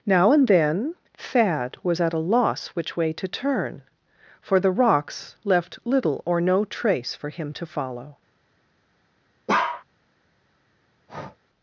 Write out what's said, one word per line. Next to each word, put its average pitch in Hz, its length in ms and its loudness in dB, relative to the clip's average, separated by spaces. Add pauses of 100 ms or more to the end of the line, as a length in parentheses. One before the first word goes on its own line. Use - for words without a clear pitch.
Now 190 260 4
and 285 160 6
then 185 480 2 (200)
Thad 160 680 -2
was 175 180 0
at 165 120 0
a 160 140 -2
loss 196 420 0
which - 280 -6
way 160 160 -2
to 185 140 -8
turn, 180 560 -6 (580)
for 190 180 2
the 185 120 2
rocks 185 720 0
left 185 420 0
little 233 400 0
or 175 160 0
no 185 240 2
trace 180 480 -2
for - 160 -10
him 151 240 -8
to 165 140 -10
follow. 131 480 -8 (3500)